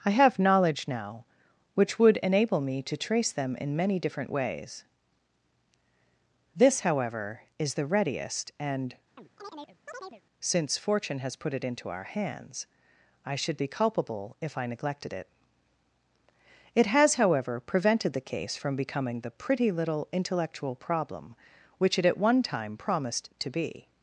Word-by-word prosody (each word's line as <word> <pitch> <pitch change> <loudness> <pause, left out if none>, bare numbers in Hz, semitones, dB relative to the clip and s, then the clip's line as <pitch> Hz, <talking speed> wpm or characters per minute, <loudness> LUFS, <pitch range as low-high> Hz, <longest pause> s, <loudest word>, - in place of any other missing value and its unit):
I 205 - +2
have 250 0 +7
knowledge 190 -6 +5
now 115 -3 -7 0.5
which 200 +2 +3
would 225 -2 +9
enable 195 0 +3
me 135 -1 -3
to 150 +3 -5
trace 225 +5 +1
them 130 -3 -3
in 145 +1 -3
many 190 +3 +1
different 155 -4 -4
ways. - - -4 1.7
This, 260 +2 +6
however, 120 - -2 0.2
is 150 -5 -2
the 150 - -1
readiest 205 +6 -1
and, 135 -3 -4 1.5
since 165 -7 +1
fortune 205 -9 -1
has 130 -1 -6
put 155 - -6
it 130 - -4
into 125 -2 -6
our 90 +2 -7
hands, 200 - -7 0.6
I 140 +1 -4
should 160 +3 -2
be 140 -1 -3
culpable 160 - -2
if 155 -5 -7
I 125 -1 -3
neglected 145 +5 -6
it. - - -10 1.5
It 235 -1 +6
has, 295 +7 +7
however, 135 - +2
prevented 205 - +2
the 135 - -3
case - - -6
from 140 -2 -4
becoming 130 -3 -4
the 120 0 -9
pretty 245 - +1
little 165 -4 -3
intellectual 170 -7 -3
problem 150 -5 -5 0.4
which 190 0 +3
it 180 - +1
at 175 - +4
one 235 +6 +5
time 110 - -4
promised 135 - -3
to - - -4
be. - - -5
155 Hz, 145 wpm, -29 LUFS, 130-200 Hz, 1.7 s, would